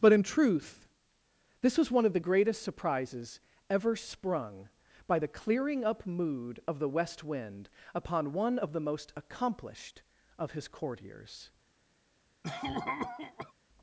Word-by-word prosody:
But, 215 -1 +12
in 210 -1 +9
truth, 195 - +2 0.7
this 255 +2 +4
was 315 -6 +5
one 245 -2 +6
of 215 - +5
the 180 - +4
greatest 200 +5 +4
surprises 130 - -3 0.3
ever 220 +3 +3
sprung 125 - -4 0.4
by 175 -2 +5
the 155 -2 +1
clearing 255 - 0
up 215 -1 0
mood 145 -10 -3
of 160 -3 -2
the 150 - +1
West 170 +2 -2
Wind 110 -10 -7 0.2
upon 165 -4 -1
one 235 +6 +2
of 200 - -2
the 165 - -1
most 150 0 -4
accomplished 215 +10 -5 0.3
of - - -5
his - - -7
courtiers. - - -10
175 Hz, 130 wpm, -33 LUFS, 150-220 Hz, 0.7 s, But